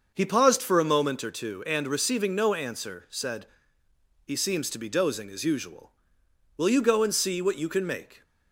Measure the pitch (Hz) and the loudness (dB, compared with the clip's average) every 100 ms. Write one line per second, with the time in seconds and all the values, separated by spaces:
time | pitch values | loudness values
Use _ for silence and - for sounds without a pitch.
0 | _ - 190 208 269 - - 175 156 147 | _ -4 2 6 6 6 4 4 6 4
1 | 143 131 113 - 113 95 160 151 139 139 | 4 -2 -6 -6 -8 -8 -4 -4 -2 -2
2 | - 247 196 190 220 180 131 110 107 90 | 0 0 0 0 0 0 -4 -8 -10 -12
3 | _ - 131 113 - _ _ _ _ _ | _ -8 -6 -8 -12 _ _ _ _ _
4 | _ _ - 139 196 180 131 117 113 160 | _ _ -8 -4 -2 -2 -4 -8 -4 0
5 | 175 110 101 98 165 139 92 76 - _ | 0 -2 -10 -4 -2 -2 -4 -16 -20 _
6 | _ _ _ _ _ - 175 262 226 220 | _ _ _ _ _ -4 2 4 4 2
7 | 220 - 190 180 180 151 151 190 180 110 | 2 0 -2 0 -2 -2 -4 -2 -4 -6
8 | - - _ _ _ | -10 -20 _ _ _